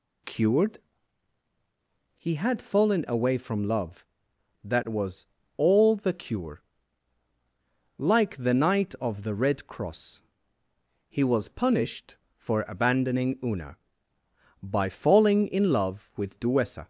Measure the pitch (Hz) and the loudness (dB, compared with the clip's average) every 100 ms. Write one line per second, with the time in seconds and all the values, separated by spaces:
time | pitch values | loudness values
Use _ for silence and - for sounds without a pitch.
0 | _ _ - - 110 131 214 - _ _ | _ _ -14 -2 2 2 0 -4 _ _
1 | _ _ _ _ _ _ _ _ _ _ | _ _ _ _ _ _ _ _ _ _
2 | _ _ 170 151 214 254 - 202 214 190 | _ _ -6 -2 -2 -4 0 2 2 2
3 | - 117 123 127 - 107 101 110 87 - | 0 0 0 -2 -2 -2 0 -2 -4 -10
4 | _ _ _ _ _ _ 104 120 117 107 | _ _ _ _ _ _ -4 -2 -2 -4
5 | 98 95 - _ _ - 160 202 220 214 | -4 -6 -18 _ _ 0 4 6 4 4
6 | 190 185 - 104 80 73 _ _ _ _ | -2 -4 -6 -6 -6 -12 _ _ _ _
7 | _ _ _ _ _ _ _ _ _ - | _ _ _ _ _ _ _ _ _ -6
8 | 143 226 208 - 123 127 160 196 190 - | 0 2 0 0 0 2 2 2 -2 -4
9 | 127 101 104 101 131 139 - - 92 - | -6 -4 -4 0 0 0 -8 -10 -8 -8
10 | - - _ _ _ _ _ _ _ _ | -14 -16 _ _ _ _ _ _ _ _
11 | _ - 135 117 - - 254 196 120 - | _ -2 2 0 -2 -2 0 0 -2 -8
12 | - - _ _ - 107 - 98 120 131 | -18 -20 _ _ -2 -2 -2 -2 0 2
13 | 127 127 127 - 127 98 71 - _ _ | 0 0 -2 -2 -4 -4 -8 -16 _ _
14 | _ _ _ _ _ _ 98 101 98 - | _ _ _ _ _ _ -4 -2 -2 -2
15 | 147 202 214 202 208 190 202 123 95 98 | 4 6 6 2 0 0 2 2 0 -6
16 | _ - 101 - 120 131 113 - | _ -8 -8 -4 0 0 -2 -6